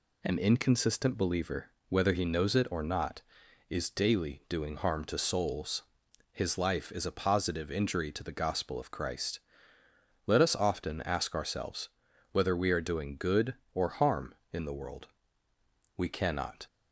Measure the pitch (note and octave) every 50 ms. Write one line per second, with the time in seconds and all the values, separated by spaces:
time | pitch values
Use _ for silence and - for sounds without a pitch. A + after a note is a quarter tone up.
0 | _ _ _ _ - F#2 F#2 E2+ F#2 G#2 A#2 A#2 - C3+ B2 - - A2+ - -
1 | - E2+ F#2 G#2+ G2 F2+ F2+ E2+ D#2+ - C#2 C2+ - _ _ _ _ _ F#2 F#2+
2 | F#2 G2 F2+ F2+ F2+ E2+ E2 E2+ F#2+ G2+ A#2+ B2+ B2 - F2+ E2 D#2 D#2+ F2+ F2
3 | D2+ - - - _ _ _ - - - - _ _ _ - F2+ - - _ -
4 | G2+ G#2+ A#2 F#2+ E2 D2 C#2+ - _ _ F2 E2 D2+ D2+ D2+ D2 - F#2 D#2+ D#2
5 | D2+ - E2 - - - - F#2 E2+ D2+ - D2 D2 - - - - _ _ _
6 | _ _ - _ _ _ _ - G2 E2+ - - F2+ F#2 F#2+ E2 - - - F2+
7 | - F2 - - - G2 G2+ G#2 G2 - D#2+ D#2+ D2+ D2 C#2+ G2+ G#2 F#2+ - F2+
8 | D#2 D2+ C#2+ - - - D2 - E2 D#2+ D#2 - - - B1+ B1 B1 - - -
9 | D#2 C2 B1 - - - - - _ _ _ - - - - _ _ _ _ _
10 | _ _ _ _ _ - G2+ B2+ E3 D#3+ - - G2+ G#2 F#2+ - - D#2+ D#2 D#2+
11 | - - F2+ E2+ - - - D#2+ D2+ - - - - - - - - - _ _
12 | _ _ _ _ _ _ - F#2+ F#2 F#2 F2+ F2 F#2 F#2 F2+ E2+ E2 F2+ E2+ D#2+
13 | D2 C#2 C#2 - - F2+ F#2+ G#2+ A#2 B2 - _ _ _ _ F#2 F2+ E2+ - -
14 | D3 D3 A2+ C#2 B1+ B1+ - _ _ _ - E2+ D#2+ D2 C#2+ C#2 C2+ B1+ C2+ C#2
15 | - - _ _ _ _ _ _ _ _ _ _ _ _ _ _ - _ _ -
16 | F2+ F2 - - G2 F2 D2+ C#2+ C2 - - _ - _ _ _ _ _